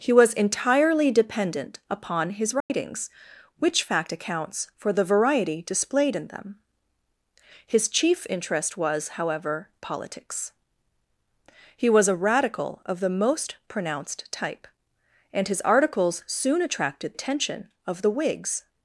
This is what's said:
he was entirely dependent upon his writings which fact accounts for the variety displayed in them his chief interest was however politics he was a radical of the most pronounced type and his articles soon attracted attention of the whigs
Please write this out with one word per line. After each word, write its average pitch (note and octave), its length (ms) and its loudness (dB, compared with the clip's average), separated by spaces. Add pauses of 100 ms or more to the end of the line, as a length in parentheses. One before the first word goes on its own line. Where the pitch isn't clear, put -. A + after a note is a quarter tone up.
he B3 120 2
was A#3+ 200 8
entirely C#4 760 4
dependent G#3+ 640 0 (100)
upon E3+ 440 -4
his A3 240 -4
writings - 560 -6 (480)
which - 260 2
fact E3+ 300 -2
accounts - 640 -6
for G#3 160 0
the G3 100 2
variety G3+ 580 2
displayed C4 540 0
in D#3 120 -6
them - 300 -14 (1080)
his A3+ 220 2
chief F4 400 2
interest E3+ 480 -4
was D#3 420 -4
however D#3 480 -4 (140)
politics - 720 -10 (1200)
he A#3+ 140 2
was G#3+ 180 6
a G3 80 2
radical G#3 680 -2
of F3+ 160 -4
the F#3 80 0
most G#3+ 480 0 (100)
pronounced D#3 640 -8
type - 380 -8 (640)
and F#3+ 160 -2
his F#3+ 140 -2
articles G#3+ 600 2
soon D4+ 360 0
attracted - 540 -4
attention - 580 -6 (160)
of F3+ 160 -6
the G#3 100 4
whigs A#3+ 540 -4 (200)